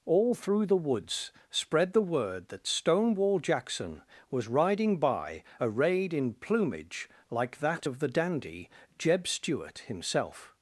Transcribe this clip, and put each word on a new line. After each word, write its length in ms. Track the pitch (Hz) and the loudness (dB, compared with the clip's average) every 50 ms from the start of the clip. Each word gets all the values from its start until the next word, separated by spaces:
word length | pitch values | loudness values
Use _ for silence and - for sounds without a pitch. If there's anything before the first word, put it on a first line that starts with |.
| _ | _
All 300 | - 165 190 226 247 226 | 4 4 4 4 4 0
through 320 | - - 190 202 214 214 | -2 0 0 2 2 4
the 220 | 180 202 185 160 | 2 2 2 2
woods 440 | 143 127 104 - - - - - - _ - - _ | 0 0 0 -2 -4 -6 -6 -6 -10 _ -20 -20 _
spread 420 | - - - _ - 156 180 185 - | -6 -6 -2 _ 2 2 2 4 2
the 80 | 226 | 2
word 460 | 208 175 165 139 110 95 92 92 87 | 2 2 0 0 0 -2 -4 -8 -10
that 200 | - 104 95 _ | -12 -14 -10 _
Stonewall 760 | - - - - - 165 196 226 233 220 185 196 202 202 175 | -4 -4 0 2 4 4 4 4 2 2 2 2 2 2 2
Jackson 600 | 135 - 160 127 - - - - 113 87 78 73 - _ - - - _ | 2 2 0 0 0 -8 -8 -8 -6 -8 -8 -12 -16 _ -20 -20 -12 _
was 160 | - 127 110 | -4 -4 -2
riding 500 | 113 117 139 160 190 208 196 220 214 202 | 0 2 2 4 2 2 2 2 0 2
by 460 | 160 151 139 113 85 76 78 80 80 _ - - - | 2 2 2 2 0 -4 -8 -10 -12 _ -20 -6 -2
arrayed 540 | 131 117 104 117 143 175 185 185 190 185 | -2 0 2 2 2 2 2 0 -2 -2
in 220 | 165 147 131 120 107 | -2 -2 -2 -2 -4
plumage 760 | _ - - 214 233 202 139 92 78 78 82 - - - - - - _ _ | _ -4 -2 0 2 2 0 -2 -6 -10 -12 -12 -12 -12 -12 -16 -20 _ _
like 300 | 120 117 127 123 - - | -2 -2 -2 -2 -2 -2
that 280 | 147 151 170 - - | -2 -2 -2 -2 -4
of 140 | 151 123 131 | -6 -4 -2
the 80 | 151 | -4
dandy, 640 | 131 120 165 165 180 175 135 - 82 82 87 87 _ - - - _ _ | 0 0 0 0 0 -2 -4 -4 -6 -12 -12 -14 _ -20 -20 -20 _ _
Jeb 300 | - - 160 170 190 170 | -2 2 2 2 2 2
Stuart 520 | - - - - - 147 101 73 - - - - | -4 -6 -4 -2 -2 -2 -2 -4 -8 -12 -16 -10
himself. 640 | - 113 87 82 - - 147 110 80 - - - - _ _ | -10 -10 -8 -6 -2 0 0 0 -2 -8 -16 -20 -20 _ _